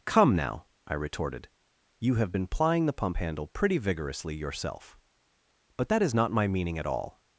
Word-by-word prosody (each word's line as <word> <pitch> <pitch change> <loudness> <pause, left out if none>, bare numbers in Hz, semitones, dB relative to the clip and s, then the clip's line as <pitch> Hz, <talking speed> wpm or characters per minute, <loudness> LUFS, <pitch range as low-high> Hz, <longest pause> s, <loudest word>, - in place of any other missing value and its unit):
"Come, - - +7
now," - - -1 0.2
I - - -3
retorted. 75 0 -5 0.5
"You 125 +2 +2
have 115 -6 +1
been 95 -1 -2
plying 160 - +3
the 145 - +2
pump 95 -4 -3
handle 80 -3 -4
pretty 190 - +1
vigorously 80 -5 -3
yourself. 75 -2 -7 0.8
But 125 - -1
that 220 -1 +4
is 165 -10 +3
not 115 0 +3
my 105 -3 +3
meaning 90 -4 -1
at 75 - -4
all. - - -4
95 Hz, 180 wpm, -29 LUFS, 80-125 Hz, 0.8 s, Come